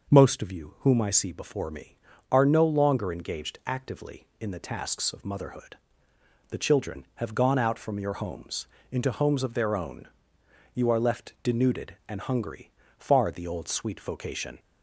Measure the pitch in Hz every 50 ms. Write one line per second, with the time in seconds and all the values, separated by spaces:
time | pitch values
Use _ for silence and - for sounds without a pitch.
0 | _ - 147 139 139 131 - - 110 90 92 85 76 76 - _ - 139 127 117
1 | 110 101 98 - - 92 85 - 80 - - 104 87 78 78 73 71 _ _ _
2 | _ - - _ _ _ - 131 139 139 151 160 165 160 151 147 143 147 139 120
3 | 104 92 85 85 87 - 87 78 76 - - - _ - 131 131 - - 95 -
4 | 82 78 73 - - _ _ _ 117 104 90 87 - - 120 95 - - - -
5 | - - - - - 98 98 95 - 69 - - - - - _ _ _ _ _
6 | _ _ _ _ _ _ _ _ _ _ - - - - 147 135 - - 67 67
7 | - _ _ - 120 107 110 117 123 131 139 131 117 113 113 - - - 104 101
8 | 98 101 98 - 110 90 65 60 62 - - - - _ _ _ _ _ - 127
9 | 113 131 117 - 147 147 147 131 127 120 120 123 113 107 107 95 85 71 64 -
10 | - - _ _ _ _ _ _ _ _ _ _ _ _ _ 123 123 117 117 113
11 | 117 120 113 - _ - _ _ _ 123 117 117 127 127 - - 67 - - _
12 | _ - 107 95 - - 131 123 104 85 67 - - _ _ _ _ _ _ _
13 | - - 143 131 113 87 82 - 87 85 87 85 80 - - - - 113 92 -
14 | - - 82 - - 78 71 - - 64 62 64 _ _ _ _